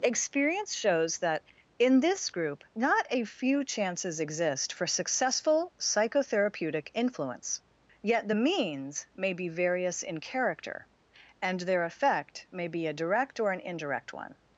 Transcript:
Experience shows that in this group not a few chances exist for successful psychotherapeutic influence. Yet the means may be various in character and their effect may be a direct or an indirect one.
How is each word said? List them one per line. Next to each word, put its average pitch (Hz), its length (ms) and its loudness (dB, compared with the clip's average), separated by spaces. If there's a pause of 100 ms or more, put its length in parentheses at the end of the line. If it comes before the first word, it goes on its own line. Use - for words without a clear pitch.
Experience 285 680 0
shows 165 460 2
that 165 240 0 (340)
in 262 220 8
this 349 300 2
group 156 340 -4 (120)
not 311 360 2
a 247 120 0
few 262 400 0
chances 180 560 -4
exist 156 540 0
for - 140 -2
successful 311 880 0
psychotherapeutic 208 1160 0
influence. 208 680 -2 (400)
Yet 208 260 0
the 208 80 2
means 208 840 0
may 190 180 -2
be 180 160 -4
various 180 540 0
in 165 180 -6
character - 680 -4 (540)
and 185 200 -2
their 180 240 2
effect 170 640 -2
may 175 160 -6
be 165 200 -4
a 151 60 -2
direct 180 460 -2
or 208 120 2
an 185 100 -4
indirect 156 520 -6
one. - 220 -14 (220)